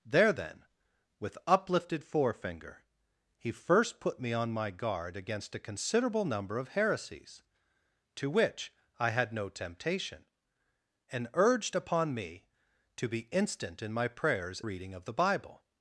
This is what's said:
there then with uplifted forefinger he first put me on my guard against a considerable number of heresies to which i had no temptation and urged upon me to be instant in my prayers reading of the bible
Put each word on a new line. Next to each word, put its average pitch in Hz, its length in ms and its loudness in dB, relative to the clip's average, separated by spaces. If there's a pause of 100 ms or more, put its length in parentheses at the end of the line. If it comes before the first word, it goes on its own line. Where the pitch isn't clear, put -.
there 175 280 6
then - 320 -8 (540)
with 104 260 -6
uplifted 175 580 2
forefinger 95 840 -2 (520)
he 117 140 -4
first - 480 2
put - 200 -4
me 120 140 -2
on 117 180 0
my 110 200 -2
guard 90 440 -4
against 101 400 -6
a 107 40 -6
considerable 214 680 0
number 104 320 -2
of 127 120 -4
heresies - 720 -2 (720)
to 139 140 -2
which 180 440 2 (260)
i 117 120 2
had 113 220 2
no 104 160 -4
temptation 92 760 -6 (840)
and 120 240 -4
urged 220 420 2
upon 165 380 0
me 98 340 -8 (500)
to 123 100 -2
be 113 240 -4
instant 175 500 -2
in 107 100 -4
my 117 160 0
prayers 98 580 -2
reading 95 300 -6
of 90 120 -10
the 120 80 -6
bible 170 500 0 (180)